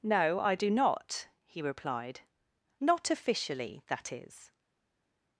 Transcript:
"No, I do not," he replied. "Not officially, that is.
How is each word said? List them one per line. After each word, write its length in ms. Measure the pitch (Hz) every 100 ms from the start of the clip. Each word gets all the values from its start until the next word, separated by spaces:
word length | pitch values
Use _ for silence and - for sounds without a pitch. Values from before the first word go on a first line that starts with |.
"No, 360 | 220 202 160 185
I 160 | 202
do 160 | 185 208
not," 560 | 220 254 - - - - _
he 160 | _ 170
replied. 600 | 147 135 147 120 120 127 _ _ _ _ _ _
"Not 320 | 285 339 -
officially, 720 | 320 - 226 - 135 120 110 -
that 240 | 131 -
is. 400 | 123 - - - _ _ _ _ _ _ _ _